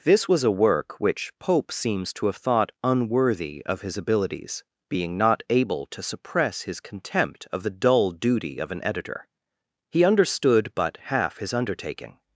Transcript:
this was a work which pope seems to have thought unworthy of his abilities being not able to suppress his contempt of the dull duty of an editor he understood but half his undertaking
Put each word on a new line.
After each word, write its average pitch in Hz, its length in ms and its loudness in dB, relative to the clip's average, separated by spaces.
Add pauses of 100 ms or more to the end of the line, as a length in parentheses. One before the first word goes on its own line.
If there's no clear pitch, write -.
this 190 240 4
was 165 160 4
a 104 140 2
work 92 420 2
which - 380 -2
pope - 340 0
seems 98 420 -4
to - 120 -6
have 101 120 0
thought 113 340 2 (120)
unworthy 117 840 0
of 92 140 -4
his 95 160 -8
abilities 98 640 -4 (260)
being 87 260 -2
not 110 320 2
able 98 400 0
to - 140 -14
suppress - 640 -4
his 92 160 -8
contempt - 720 -6
of 92 100 -4
the 95 160 -6
dull 120 320 4
duty 87 480 -2
of 76 140 -6
an 90 120 -8
editor - 440 -6 (640)
he 175 160 4
understood 147 680 4
but 85 240 -2 (160)
half 104 240 0
his 95 160 -6
undertaking 90 680 -6 (140)